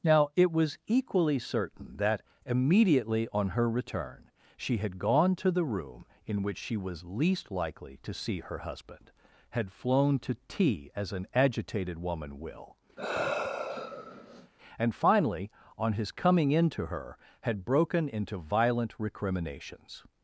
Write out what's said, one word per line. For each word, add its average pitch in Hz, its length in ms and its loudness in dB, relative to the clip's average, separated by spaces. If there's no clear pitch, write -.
Now, 156 320 6
it 180 160 4
was 160 360 0
equally 180 500 2
certain - 600 -4
that, 104 260 0
immediately 127 880 4
on 101 160 2
her 117 200 2
return, 85 600 -4
she - 200 -2
had 95 220 -2
gone 139 380 4
to 185 140 0
the 175 140 0
room 73 420 -4
in 101 180 -2
which 98 160 -2
she - 180 -4
was 90 260 -4
least 127 480 -2
likely 80 480 -6
to - 160 -8
see 95 260 -4
her 80 180 -8
husband, - 520 -12
had 107 220 -4
flown 135 480 2
to - 160 -2
tea 101 480 0
as 101 180 -4
an 92 220 -4
agitated 104 640 0
woman 78 400 -4
will, 58 380 -12
and 117 160 0
finally, 135 560 2
on 110 180 0
his 101 180 -2
coming 175 400 4
in 165 180 4
to 87 160 -4
her, 69 320 -8
had 104 240 -2
broken 160 420 2
into 107 300 -4
violent 113 600 0
recriminations. 92 1040 -6